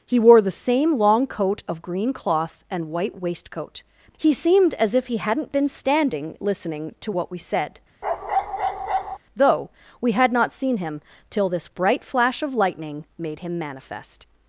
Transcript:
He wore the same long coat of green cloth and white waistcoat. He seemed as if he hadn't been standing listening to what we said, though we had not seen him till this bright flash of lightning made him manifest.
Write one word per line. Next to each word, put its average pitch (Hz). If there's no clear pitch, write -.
He 247
wore 226
the 190
same 269
long 220
coat 202
of 165
green 190
cloth 160
and 165
white 175
waistcoat. -
He 311
seemed 359
as 202
if 247
he 240
hadn't 226
been 277
standing 269
listening 160
to -
what 175
we 180
said, 175
though 185
we 240
had 240
not 240
seen 262
him 156
till 196
this 170
bright 185
flash 247
of 277
lightning 160
made 156
him 175
manifest. 135